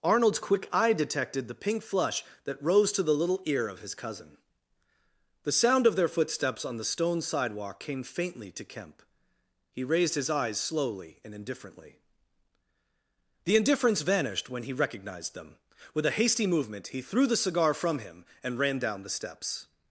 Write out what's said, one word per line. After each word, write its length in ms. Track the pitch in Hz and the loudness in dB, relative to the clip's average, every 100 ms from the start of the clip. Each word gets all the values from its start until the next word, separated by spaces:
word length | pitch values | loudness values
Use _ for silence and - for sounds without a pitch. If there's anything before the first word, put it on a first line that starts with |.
Arnold's 360 | 165 226 226 - | 4 6 4 2
quick 280 | - 196 - | 0 0 2
eye 200 | 180 226 | 2 4
detected 540 | 185 143 147 131 135 120 | 2 0 0 -2 -4 -6
the 80 | |
pink 280 | 123 202 226 | -6 -4 -4
flush 400 | - 196 135 - - - | -2 0 0 -2 -8 -12
that 160 | - 135 | -10 -4
rose 300 | 147 202 202 | 4 4 4
to 100 | - | 2
the 120 | 156 | 2
little 260 | 147 175 190 | 2 2 0
ear 220 | 160 139 110 | 0 0 0
of 140 | 92 | -4
his 120 | 101 | -12
cousin. 440 | - 117 95 78 69 _ _ _ _ _ _ _ _ _ _ | -8 -8 -8 -14 -20 _ _ _ _ _ _ _ _ _ _
The 80 | - | -2
sound 340 | - 233 262 | 2 4 6
of 100 | 233 | 4
their 120 | 180 170 | 4 2
footsteps 580 | - 156 - 135 117 | 2 0 2 -2 -2
on 120 | 135 117 | -6 -4
the 80 | |
stone 360 | 107 - 170 170 | -4 0 0 0
sidewalk 580 | - 147 123 104 101 - | -2 -2 -2 -4 -8 -8
came 240 | - 135 | -6 -6
faintly 480 | 123 - 180 - 101 | -6 -4 -6 -6 -12
to 120 | - | -12
Kemp; 400 | 107 117 82 - _ _ _ _ _ _ _ | -12 -12 -14 -18 _ _ _ _ _ _ _
he 120 | - | -8
raised 320 | 127 165 170 | 2 4 4
his 140 | 147 135 | 0 0
eyes 300 | 147 120 104 | 0 0 -2
slowly 600 | - 160 135 98 82 - | -2 0 0 -2 -10 -16
and 120 | 113 | -14
indifferently. 640 | 104 104 127 98 90 78 _ _ _ _ _ _ _ _ _ _ _ _ _ _ _ | -10 -8 -10 -12 -18 -20 _ _ _ _ _ _ _ _ _ _ _ _ _ _ _
The 100 | - | 2
indifference 460 | 214 220 285 240 208 | 4 4 4 4 2
vanished 480 | 151 196 131 95 - | 2 2 0 -4 -6
when 140 | 127 | -8
he 100 | 117 | -6
recognized 600 | 127 139 104 98 90 85 | -2 -2 -2 -10 -8 -10
them. 240 | - 78 73 _ _ - | -12 -16 -20 _ _ -6
With 100 | 156 | -2
a 140 | 143 - | 0 2
hasty 260 | 240 - | 2 2
movement 420 | 202 170 113 101 - | 2 2 0 -8 -8
he 140 | 131 | -10
threw 260 | 127 208 269 | -2 2 2
the 100 | 233 | 2
cigar 360 | 196 170 160 | 0 2 2
from 260 | 143 170 147 | 2 0 -2
him 260 | 104 85 - - | -6 -16 -20 -10
and 160 | 131 123 | -6 0
ran 200 | 139 135 | 0 0
down 240 | 120 98 | -2 -4
the 60 | 98 | -8
steps. 580 | - 90 82 - - - _ _ | -8 -8 -8 -10 -10 -12 _ _